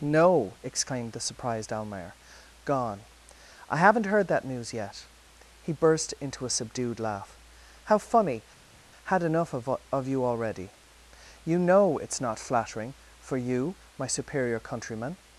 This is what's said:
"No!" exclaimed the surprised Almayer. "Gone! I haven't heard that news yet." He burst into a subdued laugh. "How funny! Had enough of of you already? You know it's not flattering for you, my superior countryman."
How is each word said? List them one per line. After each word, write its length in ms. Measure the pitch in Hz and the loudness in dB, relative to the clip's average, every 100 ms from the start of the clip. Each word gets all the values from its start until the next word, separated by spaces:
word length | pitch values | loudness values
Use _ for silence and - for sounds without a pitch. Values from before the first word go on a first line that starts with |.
"No!" 540 | 147 156 175 170 98 113 | 4 6 6 6 0 -8
exclaimed 500 | 131 - - 131 117 | -8 -4 -4 -4 -6
the 60 | 117 | -8
surprised 520 | - - 127 113 107 | -8 -6 -6 -4 -4
Almayer. 440 | 110 107 98 87 - - - - - | -6 -6 -10 -12 -16 -20 -20 -20 -12
"Gone! 400 | - 135 120 101 - - - - - - - | -2 -2 -2 -6 -14 -20 -20 -20 -20 -20 -6
I 80 | 143 | 6
haven't 300 | 190 226 202 | 6 6 4
heard 220 | 208 185 | 2 4
that 160 | 156 | 0
news 280 | 131 127 117 | 0 -8 -6
yet." 360 | 120 98 - - - - - - - | -8 -8 -12 -20 -20 -20 -20 -20 -12
He 140 | - | -8
burst 400 | 151 160 160 - | 2 4 4 0
into 300 | - 139 - | -6 -8 -8
a 60 | 123 | -4
subdued 500 | - 113 - 120 113 | -4 -4 -4 -4 -2
laugh. 380 | 110 101 - - - - - - | -4 -4 -10 -20 -20 -20 -20 -20
"How 160 | - 208 | 2 2
funny! 440 | - 233 190 113 - - - - - - | 4 2 2 -4 -10 -20 -20 -20 -20 -18
Had 180 | - 190 | -2 0
enough 300 | 170 160 170 | 2 0 0
of 160 | 139 123 123 - | -4 -2 -4 -2
of 160 | 139 131 | -4 0
you 160 | 135 | 0
already? 520 | 123 117 113 98 92 - - - - - - - | 0 0 -4 -6 -12 -14 -20 -20 -20 -20 -20 -12
You 140 | - 170 | -2 2
know 400 | 175 190 196 131 | 6 6 6 2
it's 240 | 113 - | -4 -4
not 180 | 127 110 | -4 -4
flattering 540 | - 123 107 113 113 - - - | 0 0 0 -8 -10 -12 -20 -20
for 180 | - 131 | -6 -4
you, 400 | 123 123 147 196 - - | 0 -2 -2 -6 -18 -10
my 100 | 127 | -6
superior 520 | - 131 143 123 113 | -6 -4 -2 -2 -2
countryman." 580 | - 120 - 110 123 185 - | -6 -10 -8 -8 -8 -10 -16